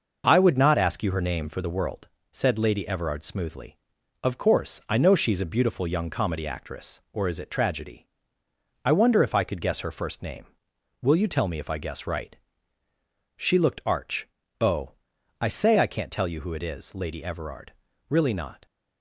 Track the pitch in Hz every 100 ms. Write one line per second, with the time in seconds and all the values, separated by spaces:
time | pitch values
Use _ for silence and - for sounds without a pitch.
0 | _ _ 120 160 190 131 139 120 92 -
1 | 101 92 90 85 78 92 87 90 78 -
2 | - _ _ - 135 110 110 104 92 92
3 | 82 76 - 101 82 67 57 _ _ _
4 | _ _ 127 123 214 220 - - - 113
5 | 165 196 - 90 85 107 113 - 90 85
6 | 85 - 101 82 76 64 - 65 - -
7 | _ 110 95 85 - - 110 - 71 60
8 | _ _ _ _ _ _ _ _ 127 165
9 | 240 226 131 104 95 92 92 82 82 -
10 | 82 - 85 64 - _ _ _ _ _
11 | 123 165 202 - 95 78 73 80 78 71
12 | - 78 58 - _ _ _ _ _ _
13 | _ _ _ _ - 180 160 - 117 80
14 | - - - _ _ _ 110 80 67 _
15 | _ _ _ _ 113 - 220 208 117 -
16 | 78 - 92 80 78 78 85 69 - 95
17 | 87 82 82 85 78 62 - _ _ _
18 | _ 156 147 95 69 - _ _ _ _